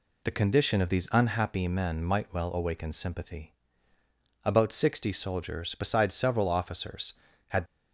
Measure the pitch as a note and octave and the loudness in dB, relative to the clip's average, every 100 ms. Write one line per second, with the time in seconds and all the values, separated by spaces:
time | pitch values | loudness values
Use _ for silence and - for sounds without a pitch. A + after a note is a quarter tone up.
0 | _ _ - - G2+ C3 C#3+ G2+ F2+ F#2 | _ _ -6 0 2 4 2 0 2 0
1 | - A#2 A#2+ G#2+ G#2+ F#2+ F2+ F#2 F2+ D#2+ | 2 2 2 0 -2 -2 -2 -2 -2 -2
2 | E2+ G2+ - F2 F2 F2 E2+ E2 D#2+ - | -2 -2 -2 -4 -4 -2 -4 -4 -4 -4
3 | F#2 F2 - E2 D2+ _ _ _ _ _ | -4 -6 -10 -14 -14 _ _ _ _ _
4 | _ _ _ _ - G#2 G#2+ - D#3 - | _ _ _ _ 2 2 4 4 4 2
5 | G#2+ F#2 G2 F#2 E2 D#2+ E2+ - - A2+ | -2 -2 -2 -4 -4 -8 -8 -2 2 4
6 | G#2 - B2+ A#2 F#2+ F2 - - - - | 4 2 2 2 2 0 -2 -6 -6 -6
7 | - - _ _ _ G2 E2+ _ _ | -8 -8 _ _ _ -4 -4 _ _